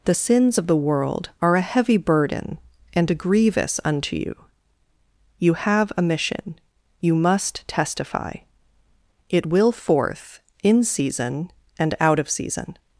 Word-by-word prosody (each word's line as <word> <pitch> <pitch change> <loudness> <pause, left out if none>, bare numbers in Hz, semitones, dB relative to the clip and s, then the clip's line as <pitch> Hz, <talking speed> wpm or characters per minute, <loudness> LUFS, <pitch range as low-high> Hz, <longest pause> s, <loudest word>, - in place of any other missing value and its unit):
The 180 - +3
sins 245 +5 +3
of - - 0
the 165 -3 +3
world 145 -2 -2
are 175 +1 +5
a - - +3
heavy 240 +4 +2
burden 155 -6 -1 0.3
and 170 0 +2
a - - +3
grievous 200 +6 +1
unto 145 -2 -2
you. - - -6 1.0
You 170 -1 +3
have 210 +4 +1
a 180 - 0
mission, 165 +1 -2 0.4
you 170 -1 +2
must 180 +4 0
testify; - - -4 0.9
it 175 -2 +1
will 195 +8 +3
forth, 230 - -2 0.2
in 220 +4 +5
season 140 - -2 0.3
and 160 -2 0
out 155 -1 +4
of 150 - -6
season. - - -4
175 Hz, 140 wpm, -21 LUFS, 155-205 Hz, 1.0 s, are